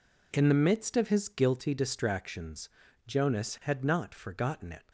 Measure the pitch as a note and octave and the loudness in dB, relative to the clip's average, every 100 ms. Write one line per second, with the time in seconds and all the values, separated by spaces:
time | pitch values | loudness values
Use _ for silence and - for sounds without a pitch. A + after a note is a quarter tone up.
0 | _ _ _ - D3 C#3+ D#3 A3 - B3 | _ _ _ 2 6 6 4 2 0 -2
1 | G#3+ G#3 G3+ - B2+ B2+ - C3+ C3 - | 2 0 0 2 2 2 -4 -2 -4 -2
2 | A2+ F#2+ - - D#2+ D#2 - _ - _ | -2 -2 -6 -10 -10 -12 -16 _ -20 _
3 | - C3+ C#3+ A2 G#2+ - - C3+ C3+ E3+ | -4 0 0 0 -4 -8 -6 -2 0 -2
4 | - - G#2+ F2+ B2 B2 F2 - _ | -4 -12 -14 -4 -4 -4 -10 -14 _